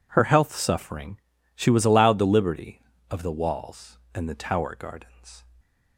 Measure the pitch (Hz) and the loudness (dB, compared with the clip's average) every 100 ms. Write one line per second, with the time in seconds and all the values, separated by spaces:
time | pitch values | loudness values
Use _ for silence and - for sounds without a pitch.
0 | _ - 113 151 151 - - 85 - 78 | _ 0 4 2 2 -4 -4 -4 -6 -14
1 | 71 101 _ _ _ - - 117 110 110 | -14 -18 _ _ _ -2 2 2 4 6
2 | 113 104 98 107 92 78 - - _ _ | 6 4 2 2 0 -6 -12 -20 _ _
3 | _ 82 85 78 82 71 - - - _ | _ -8 -8 -4 -4 -6 -10 -20 -20 _
4 | _ - 82 76 - 92 71 - 82 82 | _ -10 -10 -10 -6 -4 -4 -10 -16 -18
5 | - _ - - _ _ _ _ _ | -20 _ -20 -20 _ _ _ _ _